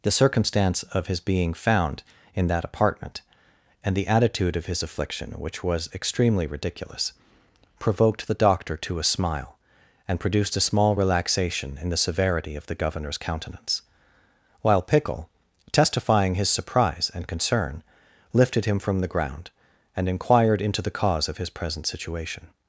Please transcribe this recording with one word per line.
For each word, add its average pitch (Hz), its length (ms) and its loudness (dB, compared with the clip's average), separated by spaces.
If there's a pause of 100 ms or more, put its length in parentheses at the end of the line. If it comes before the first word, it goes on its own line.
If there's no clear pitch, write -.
The 104 80 2
circumstance 104 680 2
of - 260 -4
his 90 120 -2
being 90 340 0
found 92 480 0 (320)
in 90 140 2
that 85 160 0
apartment, - 580 -2 (640)
and 98 120 0
the 98 120 0
attitude 107 480 2
of 85 100 -4
his 87 160 -2
affliction, - 520 -6
which 73 300 -8
was 85 300 -2
extremely 107 540 2
ridiculous, - 680 -8 (640)
provoked 110 500 2
the 110 60 -2
doctor 98 440 2
to 87 200 -6
a 80 60 -4
smile, 80 540 -2 (500)
and 90 120 -2
produced 101 380 0
a 95 100 0
small 104 280 4
relaxation 90 880 0
in 87 80 -2
the 85 80 0
severity 82 580 0
of 73 120 -10
the 82 80 -6
governor's 76 420 -4
countenance; - 640 -6 (800)
while 101 200 4
Pickle, 82 460 0 (460)
testifying 104 640 4
his 98 120 0
surprise - 680 0
and 80 140 -8
concern, 80 560 -2 (480)
lifted 120 320 4
him 101 160 0
from 98 200 0
the 90 80 0
ground, 76 420 -4 (480)
and 92 100 0
inquired 110 540 4
into 104 200 -2
the 92 100 -4
cause 85 360 0
of 78 80 -8
his 90 140 -6
present 78 360 -8
situation. 82 600 -8 (200)